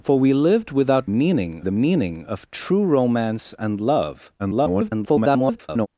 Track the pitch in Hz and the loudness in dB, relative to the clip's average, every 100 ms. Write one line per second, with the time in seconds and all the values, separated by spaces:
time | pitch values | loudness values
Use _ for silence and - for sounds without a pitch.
0 | - 139 135 135 156 226 220 139 135 131 | 2 4 4 4 2 2 0 0 2 2
1 | 127 110 160 156 87 80 92 101 143 180 | 2 0 2 0 -2 -4 -4 0 2 0
2 | 92 82 78 104 - - - 190 196 139 | -2 -6 -10 -10 -10 -14 -2 0 2 2
3 | 123 117 113 110 - - 107 104 110 147 | 2 0 -2 -4 -6 -6 -4 -2 0 0
4 | 78 67 - _ 98 107 151 185 220 110 | -2 -8 -20 _ -4 0 0 0 -2 -4
5 | 101 143 117 139 131 - - 127 107 | 0 2 2 2 0 -2 -6 -4 -4